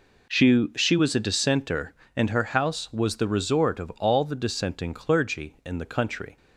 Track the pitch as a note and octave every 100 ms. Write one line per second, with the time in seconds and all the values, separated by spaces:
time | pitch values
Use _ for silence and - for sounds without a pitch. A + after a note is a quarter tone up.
0 | _ _ _ - B2+ B2 A2+ - - E3+
1 | D3+ A#2+ G#2+ - - C#3 C#3 D#2+ D2 _
2 | - - A2 A#2 A2+ C3 D3 D#3+ - A2
3 | A2+ - G#2+ G#2 F#2+ D3 D3 F2+ E2+ -
4 | G#2+ B2+ D3 C3+ A#2+ - G2 - F2 D#2+
5 | - D#3+ B2 - D#2 _ - F2+ E2 -
6 | A2+ - - - _